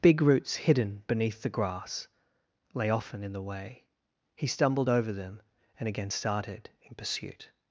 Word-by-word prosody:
Big 170 -3 +10
roots 145 -4 +5
hidden 110 -10 +3
beneath 110 -2 0
the - - 0
grass 95 -5 -3 0.7
lay 110 - 0
often 110 -2 -2
in 100 -1 -7
the 100 - -6
way. 100 +5 -9 0.5
He 145 - -3
stumbled 135 0 +3
over 120 -3 +3
them 100 +2 -9 0.4
and 110 - -3
again 100 -1 -4
started 105 +1 -3
in - - -20
pursuit. - - -6
110 Hz, 155 wpm, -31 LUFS, 100-125 Hz, 0.7 s, Big